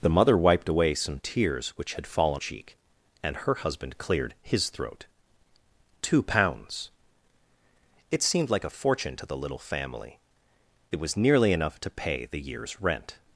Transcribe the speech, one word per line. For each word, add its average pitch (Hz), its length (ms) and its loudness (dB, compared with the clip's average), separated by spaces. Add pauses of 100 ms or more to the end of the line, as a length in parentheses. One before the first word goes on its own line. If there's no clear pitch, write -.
The - 80 2
mother 104 280 6
wiped 87 300 4
away 80 280 2
some 71 240 -6
tears 80 560 -4
which - 180 -8
had - 140 -10
fallen 73 340 0
cheek, - 420 -12 (460)
and 73 140 -4
her - 180 -2
husband - 440 -6
cleared 67 420 -2
his - 280 -2
throat. - 360 -10 (960)
Two - 220 4
pounds! 71 680 0 (1200)
It - 140 0
seemed 165 260 2
like 104 140 2
a 80 60 -6
fortune 131 480 0
to - 100 -12
the 71 100 -6
little 67 220 -6
family. 65 600 -8 (720)
It 85 80 -4
was 80 180 -4
nearly 117 360 6
enough 78 280 0
to 95 100 -8
pay 65 360 -6
the 78 140 -8
year's 64 400 -10
rent. 85 380 -2 (160)